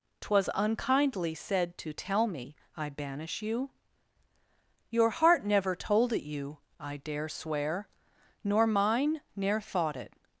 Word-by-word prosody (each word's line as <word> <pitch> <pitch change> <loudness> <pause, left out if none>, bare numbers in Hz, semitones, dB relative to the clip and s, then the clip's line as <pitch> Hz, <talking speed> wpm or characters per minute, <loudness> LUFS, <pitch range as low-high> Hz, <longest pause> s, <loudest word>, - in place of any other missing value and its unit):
'Twas 200 -2 +2
unkindly 220 - +1
said 175 +1 -2
to 155 - -7
tell 200 +8 +1
me 150 - -7 0.2
I 155 -1 -4
banish 145 +6 -6
you; 235 +5 -2 1.2
your 230 0 +4
heart 330 -2 +5
never 200 -3 +2
told 220 +6 +2
it - - 0
you, 145 0 -7 0.2
I 145 0 -7
dare 150 +2 -5
swear; 155 +5 -3 0.6
nor 210 +2 +4
mine 225 +9 +2
ne'er 200 +2 0
thought 170 -7 -1
it. 125 - -10
195 Hz, 135 wpm, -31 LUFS, 155-225 Hz, 1.2 s, heart